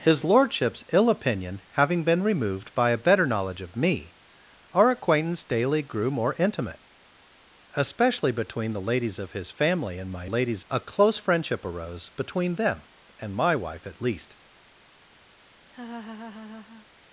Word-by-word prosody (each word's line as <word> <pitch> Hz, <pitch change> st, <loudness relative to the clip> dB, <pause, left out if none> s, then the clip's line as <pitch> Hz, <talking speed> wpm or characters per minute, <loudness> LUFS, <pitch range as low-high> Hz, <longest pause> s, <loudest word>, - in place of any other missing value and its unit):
His 160 Hz, -2 st, +4 dB
lordship's 250 Hz, -, +3 dB
ill 205 Hz, +7 st, +6 dB
opinion 100 Hz, -, -3 dB
having 165 Hz, +4 st, +3 dB
been 170 Hz, +3 st, +3 dB
removed 110 Hz, -, -2 dB
by 120 Hz, -1 st, +3 dB
a 115 Hz, +2 st, -1 dB
better 185 Hz, -2 st, +7 dB
knowledge 95 Hz, -6 st, -3 dB
of 90 Hz, -2 st, -13 dB
me, -, -, -1 dB, 0.6 s
our 205 Hz, +7 st, +6 dB
acquaintance 170 Hz, -8 st, +1 dB
daily 135 Hz, +5 st, 0 dB
grew 120 Hz, -4 st, -3 dB
more 120 Hz, -4 st, -1 dB
intimate; 190 Hz, +5 st, -1 dB, 1.0 s
especially 245 Hz, -, +2 dB
between 115 Hz, -1 st, -4 dB
the 100 Hz, -, -5 dB
ladies 115 Hz, -1 st, -1 dB
of 95 Hz, -2 st, -9 dB
his 95 Hz, -3 st, -6 dB
family 150 Hz, -, 0 dB
and 95 Hz, 0 st, -9 dB
my 90 Hz, +1 st, -9 dB
ladies, 115 Hz, -1 st, -1 dB
a -, -, -1 dB
close 210 Hz, +2 st, +3 dB
friendship 175 Hz, -6 st, 0 dB
arose 85 Hz, 0 st, -8 dB
between 180 Hz, +5 st, -3 dB
them 215 Hz, -2 st, -1 dB, 0.3 s
and -, -, -8 dB
my -, -, +2 dB
wife -, -, -7 dB
at -, -, -14 dB
least. -, -, -4 dB
135 Hz, 140 wpm, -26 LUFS, -, 1.0 s, better